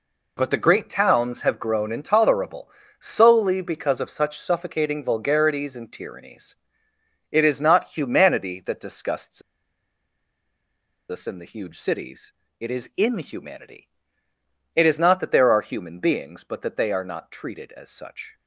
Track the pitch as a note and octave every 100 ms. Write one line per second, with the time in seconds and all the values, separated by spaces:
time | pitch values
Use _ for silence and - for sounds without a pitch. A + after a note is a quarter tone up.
0 | _ _ _ - C3 B2+ D#3+ G3+ - -
1 | G#3 A#2+ A#2+ A#2+ C#3+ A2+ A2+ A2 G#2+ A#2+
2 | - A3 G3+ G#2 F2+ D#2 - _ - _
3 | - - A#3 A#3 G3 F#3+ F3+ D#3 D3 C3
4 | B2+ - D3+ - - F3 E3+ - D3+ D3
5 | B2 A2+ C3+ D3+ D#3 D3 C#3+ B2 A#2 -
6 | E2 A#1+ C2 - - - _ _ _ _
7 | _ _ _ D#3 D3+ B2 D3+ F3 - -
8 | C3 C3+ F#3 A#2+ F#2 F#2 G#2 G#2+ G2+ -
9 | - D#2 - - - _ _ _ _ _
10 | _ _ _ _ _ _ _ _ _ _
11 | - F2+ - F#2 E2+ A2 F#2 - - C3+
12 | C2 C2 - _ _ _ A2+ B2+ - -
13 | A3+ A3 - G#2+ D2 C#2 - - _ _
14 | _ _ _ _ _ _ _ E3 D#3+ D3+
15 | E3+ F#3 D#3 D3 B2+ G#2+ - A#2 F2 F2
16 | E3+ A2+ C#2+ E2+ - - A#2 - A2 F#2+
17 | F#2 E2 _ - C#3 F2 D2 - C#2+ -
18 | - - - _